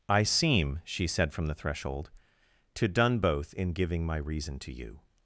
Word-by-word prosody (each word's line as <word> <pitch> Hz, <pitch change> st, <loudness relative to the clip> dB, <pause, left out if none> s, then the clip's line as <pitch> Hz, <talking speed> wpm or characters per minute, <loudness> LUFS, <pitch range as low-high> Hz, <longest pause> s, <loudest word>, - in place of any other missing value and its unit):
"I 105 Hz, +1 st, +6 dB
seem," 105 Hz, -, +4 dB
she 90 Hz, +1 st, -3 dB
said 80 Hz, -2 st, +1 dB
from 85 Hz, -, -4 dB
the 75 Hz, -1 st, -3 dB
threshold, 70 Hz, +2 st, -6 dB, 0.7 s
"to -, -, +2 dB
done 120 Hz, +5 st, +3 dB
both 75 Hz, -8 st, 0 dB
in 90 Hz, -2 st, -3 dB
giving 85 Hz, -1 st, -2 dB
my 80 Hz, -1 st, -2 dB
reason 75 Hz, -2 st, -6 dB
to -, -, -11 dB
you." 60 Hz, -1 st, -13 dB
80 Hz, 185 wpm, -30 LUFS, 75-95 Hz, 0.7 s, I